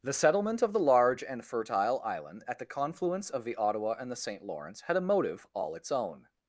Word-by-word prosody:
The 140 +2 -2
settlement 205 - +4
of 225 -3 +3
the 225 - +4
large 125 -2 +6
and 130 -3 -8
fertile 110 -3 0
island - - -6
at - - -4
the - - -10
confluence 175 +7 -3
of 120 - -4
the 120 0 -6
Ottawa 110 +2 +1
and 125 -1 -8
the 125 - -6
Saint 100 -4 -7
Lawrence 75 +4 -9
had 170 - +2
a 185 - +3
motive 205 - +1
all - - -4
its - - -10
own. - - -3
135 Hz, 220 wpm, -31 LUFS, 115-190 Hz, -, large